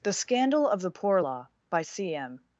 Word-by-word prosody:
The 205 - 0
Scandal 265 +7 +3
of 205 -6 +1
the 185 - -2
Poor 195 +1 +2
Law. 130 -7 -2 0.2
By 170 -1 +1
C. 165 +2 -5
M. 130 -3 -8
185 Hz, 210 wpm, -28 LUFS, 150-205 Hz, 0.2 s, Scandal